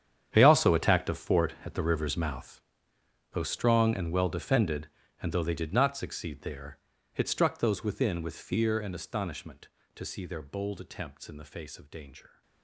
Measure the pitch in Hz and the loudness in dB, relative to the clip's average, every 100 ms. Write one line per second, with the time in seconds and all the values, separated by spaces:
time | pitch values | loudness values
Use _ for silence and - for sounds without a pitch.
0 | _ _ _ 110 135 156 - 82 - 90 | _ _ _ 8 8 8 6 4 6 4
1 | - 80 - 90 82 - - - 82 78 | 2 -6 2 2 2 -4 -8 -2 0 0
2 | 76 82 78 67 - - _ _ _ _ | 0 -2 -2 -4 -12 -20 _ _ _ _
3 | _ _ _ 90 80 - 120 117 113 90 | _ _ _ -6 -4 0 2 4 4 2
4 | 85 90 90 85 - 131 92 76 76 _ | 0 2 2 0 0 2 2 -2 -6 _
5 | _ _ 87 87 82 85 80 104 135 - | _ _ -2 -2 -2 -2 0 2 0 -2
6 | 78 - 85 71 85 69 71 - _ _ | -10 -8 -10 -8 -10 -10 -12 -16 _ _
7 | _ - - - 160 - 117 101 107 95 | _ -6 -4 0 0 2 0 0 -4 0
8 | 117 85 82 - - 117 113 110 104 90 | 0 0 -4 -8 -4 0 0 -2 -4 -8
9 | - - 95 82 80 71 - _ _ - | -6 -4 -4 -6 -12 -16 -20 _ _ -12
10 | - - 87 82 71 101 101 92 92 - | -10 -8 -8 -8 -6 -6 -4 -6 -10 -8
11 | 78 - - 76 80 90 76 - 73 80 | -10 -10 -14 -14 -12 -12 -12 -14 -14 -14
12 | 69 69 - _ _ _ | -14 -18 -20 _ _ _